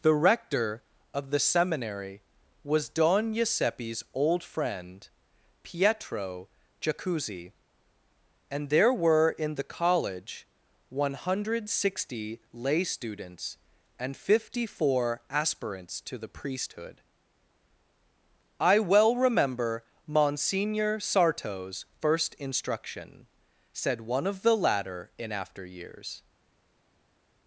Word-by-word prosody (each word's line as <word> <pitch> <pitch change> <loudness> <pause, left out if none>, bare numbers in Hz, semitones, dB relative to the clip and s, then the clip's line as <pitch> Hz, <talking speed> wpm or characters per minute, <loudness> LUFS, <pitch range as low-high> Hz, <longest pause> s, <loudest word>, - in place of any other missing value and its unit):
The 155 -1 +7
rector 140 - +2 0.3
of 140 -1 -4
the 145 - +2
seminary 110 - +1 0.4
was 150 0 +1
Don 195 +8 +3
Giuseppe's 120 - 0
old 165 +6 +2
friend 95 - -5 0.5
Pietro 135 - -1 0.3
Jacuzzi, 150 - -3 1.0
and 145 0 -5
there 215 +11 +7
were 160 -6 +5
in 155 -1 -2
the 140 - -3
college 170 - -1 0.4
one 140 +1 -1
hundred 210 +8 -2
sixty 115 - -1
lay 135 +8 0
students 105 - -6 0.4
and 130 +2 -5
fifty 225 +1 +1
four 125 -6 +1
aspirants 100 - -2
to 125 - -8
the 110 -1 -10
priesthood. 130 -2 -7 1.6
"I 195 +4 +7
well 215 +3 +6
remember 125 - +2 0.2
Monsignor 195 +9 +2
Sarto's 110 - 0 0.2
first 155 0 +2
instruction," 135 -3 -5 0.4
said 120 -3 -2
one 125 +7 -2
of 195 -1 -2
the 230 +1 +5
latter 95 - -1
in 115 -2 -6
after 95 -1 -6
years. 90 -1 -11
145 Hz, 100 wpm, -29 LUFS, 115-185 Hz, 1.6 s, The